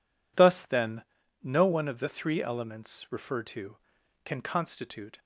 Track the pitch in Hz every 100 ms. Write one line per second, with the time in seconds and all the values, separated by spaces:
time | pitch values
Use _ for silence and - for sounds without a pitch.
0 | _ _ _ - 180 - - 127 113 113
1 | - _ _ _ 131 139 190 165 147 120
2 | 151 - 160 160 - 120 113 110 110 -
3 | - 120 - 123 113 117 98 - _ _
4 | _ _ - 135 - 175 165 - 113 -
5 | 104 -